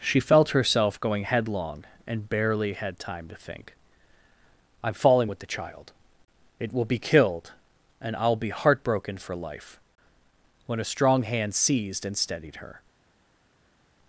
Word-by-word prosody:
She 135 - +3
felt 155 +4 +6
herself 105 -6 +2
going 105 -4 -2
headlong 110 -4 -3 0.2
and 110 -2 -6
barely 110 -1 -1
had 95 -1 -8
time 85 -1 -10
to - - -16
think: - - -15 1.1
"I'm - - -3
falling 125 -3 +5
with 100 - -9
the - - -9
child; - - -10 0.7
it 115 -1 -8
will 120 -2 -1
be 120 +1 -2
killed 85 - +3 0.5
and 115 -1 -6
I'll 115 +1 +1
be 110 -2 -5
heartbroken 115 -7 +1
for 90 - -9
life," 85 -2 -12 0.9
when 115 -1 -4
a 110 - -4
strong 130 +2 +3
hand 110 -2 -3
seized 105 -6 +1
and 100 +1 -7
steadied 80 -7 -3
her. - - -17
110 Hz, 145 wpm, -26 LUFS, 100-120 Hz, 1.1 s, felt